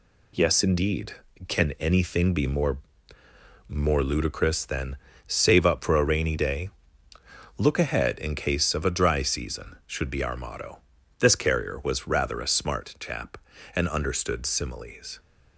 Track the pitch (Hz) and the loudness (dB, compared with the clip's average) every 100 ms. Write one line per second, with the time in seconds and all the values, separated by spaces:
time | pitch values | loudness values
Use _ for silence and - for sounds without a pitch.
0 | _ _ _ - 82 - 95 87 98 71 | _ _ _ 2 4 4 2 2 0 -2
1 | 50 - - - 90 - 78 - 80 92 | -6 -14 -20 -18 -4 0 0 2 2 2
2 | 90 87 90 82 67 71 73 67 - _ | 2 2 2 2 0 0 0 -2 -10 _
3 | _ - - - - - - 73 73 73 | _ -20 -20 -20 -20 -20 -8 -2 2 2
4 | 67 73 78 - 80 80 - 67 65 69 | 2 0 0 0 0 0 -4 -6 -6 -10
5 | - - - - - 90 87 76 - 78 | -14 -20 -6 0 6 6 6 2 2 2
6 | 73 78 80 78 69 71 92 _ _ _ | 4 2 0 0 -2 -2 -8 _ _ _
7 | _ - - - - - 107 151 156 131 | _ -20 -20 -20 -20 0 2 2 0 2
8 | 60 - 76 73 - 71 - 80 85 87 | 0 -2 -6 -4 -2 0 0 0 -2 2
9 | 87 71 65 - 57 - - - - - | 2 2 0 -4 -6 -10 -12 -20 -14 -6
10 | 71 67 64 62 60 - - - _ _ | -4 -2 -4 -6 -10 -10 -14 -16 _ _
11 | _ _ 165 - - 62 50 50 69 65 | _ _ 4 6 2 2 -2 -4 -4 -4
12 | - 73 64 58 64 - - 62 - - | 0 0 0 -4 -2 -2 -2 -4 -8 -14
13 | - 57 - - _ - - - 85 76 | -10 -10 -10 -16 _ -20 -8 -2 0 0
14 | 67 - - 60 62 - 65 60 58 - | -2 -2 -4 -4 -4 -4 -4 -8 -14 -16
15 | - - _ _ _ | -16 -16 _ _ _